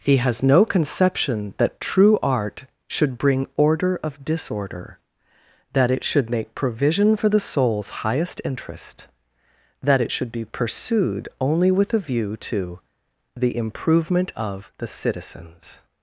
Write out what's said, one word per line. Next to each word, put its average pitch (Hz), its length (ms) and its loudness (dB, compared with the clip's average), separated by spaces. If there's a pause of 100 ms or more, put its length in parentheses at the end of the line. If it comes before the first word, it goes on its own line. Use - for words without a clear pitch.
He 139 140 4
has 123 240 0
no 143 240 6
conception 143 920 0
that - 220 0
true 208 440 6
art 120 420 -2 (220)
should 131 320 0
bring 135 360 2
order 156 420 2
of 143 280 -8
disorder; 104 720 -6 (760)
that 127 180 4
it 131 120 0
should 127 240 0
make 117 280 -4
provision 156 600 2
for 214 140 0
the 202 100 4
soul's 117 640 -2
highest 135 420 -2
interest; - 680 -8 (680)
that 135 220 2
it 110 100 -2
should 120 220 -4
be 113 140 -6
pursued 113 840 -2 (140)
only 160 280 2
with 190 240 2
a 220 60 2
view 117 380 -2
to 92 420 -4 (560)
"the 123 220 0
improvement 160 800 0
of 98 400 -6
the - 100 -6
citizens." - 920 -6 (220)